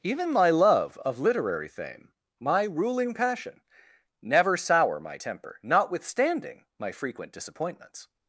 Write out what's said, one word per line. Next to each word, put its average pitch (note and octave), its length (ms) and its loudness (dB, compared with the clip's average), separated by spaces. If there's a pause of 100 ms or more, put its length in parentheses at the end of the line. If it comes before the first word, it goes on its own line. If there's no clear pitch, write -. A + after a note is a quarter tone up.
Even D#4 300 -2
my F#3 160 6
love D#3+ 560 4
of B2 140 -2
literary B2 480 0
fame D2 480 -12 (260)
my D#3+ 240 0
ruling A#3 500 -2
passion, B3 460 -4 (640)
never F3 340 4
sour D3+ 460 2
my D2+ 160 -10
temper, - 480 -12
notwithstanding G3 1040 -2 (140)
my G2+ 100 -4
frequent F#2 400 -8
disappointments. - 800 -12 (200)